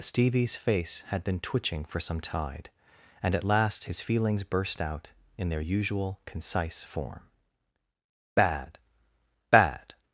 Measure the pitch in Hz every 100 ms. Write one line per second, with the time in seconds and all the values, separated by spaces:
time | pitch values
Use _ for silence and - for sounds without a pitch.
0 | - - 123 127 120 - - 98 85 -
1 | - 98 95 92 - 123 - 78 73 85
2 | - 85 - 80 73 71 - _ _ -
3 | - _ 92 87 95 107 110 - - 90
4 | - 117 110 104 95 92 95 - 78 78
5 | - - _ - 87 78 78 101 98 101
6 | 95 95 - 85 - 92 82 - - -
7 | 64 - - _ _ _ _ _ _ _
8 | _ _ _ - 92 73 67 - _ _
9 | _ _ _ _ _ 113 85 - - -
10 | _